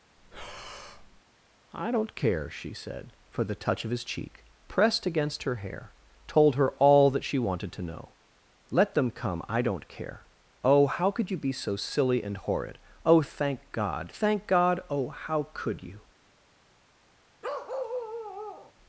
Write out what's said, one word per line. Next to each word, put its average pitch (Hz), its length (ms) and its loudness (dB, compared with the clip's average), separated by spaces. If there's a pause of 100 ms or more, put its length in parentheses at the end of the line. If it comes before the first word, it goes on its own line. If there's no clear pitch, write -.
(1700)
"I 170 180 -4
don't 220 240 -2
care," 85 340 2
she - 240 -10
said, - 420 -10 (140)
for - 140 -2
the 104 100 -2
touch - 320 -2
of 110 60 -4
his 120 120 -4
cheek, - 400 -10 (260)
pressed - 360 2
against 156 380 -2
her 123 120 0
hair, - 380 -10 (320)
told 151 300 6
her 135 200 4
all 143 340 8
that 131 160 -2
she 143 120 -2
wanted 95 360 -2
to - 80 -8
know. 82 320 -8 (580)
"Let 180 220 2
them 131 180 2
come, 87 380 -4
I 113 100 0
don't 107 300 -2
care! - 380 -12 (360)
Oh, 143 220 6
how 190 260 0
could 208 180 -4
you 196 60 -2
be 135 160 -2
so 101 240 -4
silly 127 480 0
and 101 140 -6
horrid? 67 400 -2 (260)
Oh, 165 180 8
thank - 520 -4
God, 85 360 -4
thank 208 360 0
God! 180 440 2
Oh, 143 200 -2
how 151 420 -4
could 120 320 -6
you?" 104 200 -14 (2750)